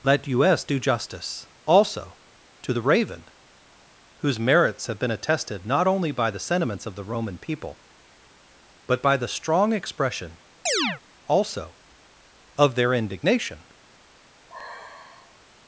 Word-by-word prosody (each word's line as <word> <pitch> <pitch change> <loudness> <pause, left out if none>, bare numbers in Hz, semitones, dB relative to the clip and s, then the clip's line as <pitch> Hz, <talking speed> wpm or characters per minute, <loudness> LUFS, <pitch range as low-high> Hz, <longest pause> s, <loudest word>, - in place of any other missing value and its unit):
Let 140 +2 +3
U 135 -1 +2
S 185 -4 +4
do 140 -2 -1
justice, 130 -2 -3 0.2
also, - - +4 0.5
to - - -2
the - - -2
raven, - - +1 0.9
whose 140 -6 -1
merits 135 +9 +3
have 115 -3 -5
been 120 +2 -1
attested 110 - -2
not 140 - +2
only 190 -4 +1
by 115 -5 0
the 100 - -9
sentiments 125 - -2
of 105 - -9
the 100 - -10
Roman 110 -3 -5
people, 155 - -9 1.0
but 125 0 0
by 140 0 +5
the 125 -3 -3
strong 190 - +1
expression, 130 - -4 0.9
also, - - 0 0.8
of 145 -4 +5
their 125 0 +3
indignation. 125 - -1
130 Hz, 125 wpm, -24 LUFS, 115-155 Hz, 1.0 s, by